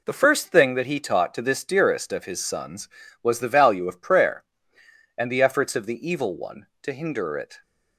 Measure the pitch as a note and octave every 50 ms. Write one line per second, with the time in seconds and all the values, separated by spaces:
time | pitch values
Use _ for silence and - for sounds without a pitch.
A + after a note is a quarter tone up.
0 | _ - - - - - D4 - - - - F3 C#3 B2+ B2+ B2+ B2 B2+ D3 C#3
1 | - - A2 F#2 E2+ - - - A#2 C3 C3+ - - - F#3 G3 E3+ G#2+ D#2 C2
2 | - - G2 F2 - F#2+ F2+ - - - F#2+ D#2+ C2+ C#2 E2+ G#2 - _ _ -
3 | - - - _ - A#2 A#2 - B2+ A#2 A#2 C#3+ C#3 B2 G#2 F2+ F2 F2+ - _
4 | - - F#3+ F3+ A#2+ D#2 - - _ _ _ _ _ _ _ _ _ - _ _
5 | _ _ _ - A#2+ B2 B2 B2+ C3 C3 - C#3+ C3 - - C3 G2+ G#2 A#2+ -
6 | - E3 F3 D3+ C3 G2 E2+ - - - - - - _ _ _ - - C3 B2+
7 | E3 D#3+ C#3 A2+ F2+ D#2 D2 C#2+ - _ - - _ _ _ _ _ _ _